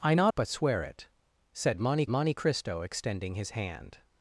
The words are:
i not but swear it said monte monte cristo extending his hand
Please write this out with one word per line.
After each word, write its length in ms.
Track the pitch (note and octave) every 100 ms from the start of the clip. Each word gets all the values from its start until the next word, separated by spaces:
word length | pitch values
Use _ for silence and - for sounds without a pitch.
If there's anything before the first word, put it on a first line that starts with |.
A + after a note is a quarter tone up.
i 120 | D#3
not 200 | E3 G3+
but 120 | - A2
swear 360 | - D3 G#2+
it 260 | C#2+ - - _ _ _ _
said 300 | - C3+ F2
monte 240 | A#2+ C3 C#3
monte 240 | B2+ D#3
cristo 480 | - D#3+ C3+ - E2+
extending 540 | F2 - A#2 G2 F#2
his 160 | F#2+ G2+
hand 480 | A2+ F#2+ E2 - - _ _